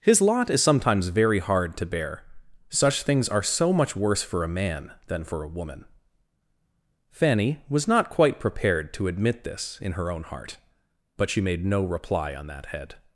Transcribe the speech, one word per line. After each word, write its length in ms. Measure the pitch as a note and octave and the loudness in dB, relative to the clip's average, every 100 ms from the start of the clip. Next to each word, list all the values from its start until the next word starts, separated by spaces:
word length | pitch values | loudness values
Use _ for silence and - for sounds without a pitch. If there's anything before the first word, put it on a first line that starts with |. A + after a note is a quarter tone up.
His 180 | - A3+ | 6 6
lot 300 | G3 A#3+ - | 4 2 0
is 140 | C3+ | 2
sometimes 460 | - C#3+ B2 G2+ F2+ | 4 4 4 2 2
very 280 | F#2+ A2+ G#2 | 2 4 2
hard 400 | F#2 F#2+ F2 - | 2 0 0 -6
to 80 | |
bear: 380 | E2+ E2+ D2+ D#2 - - - - - | -6 -4 -6 -10 -16 -18 -18 -20 -6
such 320 | - C#3+ - | 0 2 2
things 260 | - C#3 A#2 | 0 2 2
are 140 | G#2 | 0
so 280 | - - E3+ | 0 0 2
much 240 | F#3 C3+ | 2 0
worse 280 | F#2+ G#2 G2 | 0 0 0
for 200 | - F2+ | 0 -2
a 120 | E2 | -2
man 360 | E2+ G2 D2+ C#2 - | -2 -2 -4 -10 -20
than 180 | - E2+ | -8 -8
for 200 | D#2 E2 | -6 -8
a 100 | D2+ | -8
woman." 320 | E2+ D#2+ C2+ - - _ _ _ _ _ _ _ _ _ _ _ | -8 -10 -12 -18 -20 _ _ _ _ _ _ _ _ _ _ _
Fanny 520 | - D#3+ A2 A2 D#3 - | 0 2 2 0 -4 -2
was 180 | D3 D3 | -2 2
not 220 | A#3 - | 2 2
quite 300 | - D3+ - | 4 4 4
prepared 560 | - - G#2 E2 D2 | -4 0 2 2 -2
to 120 | - F#2+ | -4 -4
admit 360 | F2 A2+ A#2+ | 0 -2 -2
this 340 | E2 - - - | -10 -10 -12 -8
in 120 | G2 | -6
her 180 | E2+ F2 | -4 -4
own 140 | E2+ | -6
heart, 340 | D#2+ C2+ A1+ - _ _ _ _ _ - | -10 -12 -14 -18 _ _ _ _ _ -4
but 120 | G2+ | -2
she 100 | - | 0
made 240 | F#2+ E2+ F#2+ | 0 0 0
no 180 | G2+ | 0
reply 480 | F#2 F2 - F2+ D2+ | 0 -4 -2 -2 -2
on 140 | C#2 D2 | -8 -12
that 180 | C#2+ - | -14 -10
head. 220 | D#2 C#2 - _ | -10 -10 -16 _